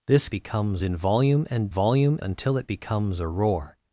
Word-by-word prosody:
This 140 +1 +6
becomes 105 -2 -3
in 90 -2 -2
volume 130 - +2
and 110 -4 -2
volume 130 +11 +2
until 95 +8 -2
it 130 -1 -6
becomes 105 -2 -3
a 85 - -3
roar. 90 -4 -2
105 Hz, 170 wpm, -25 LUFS, 95-130 Hz, -, This